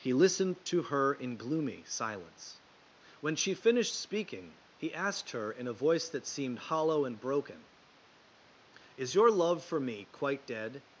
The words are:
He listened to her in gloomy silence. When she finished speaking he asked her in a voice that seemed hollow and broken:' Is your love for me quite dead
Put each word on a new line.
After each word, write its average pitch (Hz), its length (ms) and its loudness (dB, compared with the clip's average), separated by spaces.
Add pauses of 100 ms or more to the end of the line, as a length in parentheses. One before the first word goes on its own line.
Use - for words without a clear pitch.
He 127 120 0
listened 185 520 4
to 170 200 0
her 139 280 2
in 127 240 -6
gloomy 120 460 -4
silence. - 760 -8 (580)
When 151 160 -2
she 190 180 0
finished 233 400 4
speaking 98 600 -8 (200)
he 156 200 -6
asked 190 340 -4
her 110 220 -4
in 123 160 -8
a 120 160 -4
voice 160 260 2
that 131 160 -6
seemed 131 480 -4
hollow 156 320 2
and 117 140 -6
broken:' 127 460 -2 (1300)
Is 127 160 -4
your 220 160 8
love 175 340 4
for 160 160 -2
me 113 260 -4
quite 139 420 -4
dead 120 340 -6 (180)